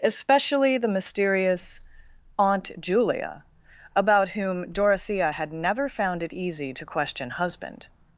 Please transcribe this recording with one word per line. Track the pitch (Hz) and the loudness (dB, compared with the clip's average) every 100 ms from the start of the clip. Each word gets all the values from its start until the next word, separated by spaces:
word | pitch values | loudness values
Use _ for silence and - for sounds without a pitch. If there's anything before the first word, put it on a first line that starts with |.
Especially | 190 - - 277 - 277 269 262 | 4 2 6 4 6 4 4 2
the | 226 | 0
mysterious | 190 - - 196 190 185 180 - - - - - - - - | 0 0 0 2 2 2 0 -2 -6 -10 -20 -20 -20 -10 0
"Aunt | 196 196 - - | 2 2 -4 -8
Julia" | 180 202 208 - 80 78 _ _ - - - | -2 0 2 -2 -6 -12 _ _ -20 -20 -2
about | 190 202 202 190 | 0 4 4 4
whom | 214 190 180 180 | -2 -2 -4 -6
Dorothea | 170 208 196 - 196 160 | 0 2 2 0 -2 0
had | 147 156 | -2 -6
never | 160 175 220 277 | -2 -2 -2 -4
found | - 196 175 | -2 -2 -2
it | 165 | -6
easy | - 180 156 135 | -4 -4 -4 -8
to | 123 | -8
question | - 160 143 - 123 | -6 -4 -4 -4 -8
husband. | - 180 - - - - _ _ | -4 -4 -4 -8 -14 -20 _ _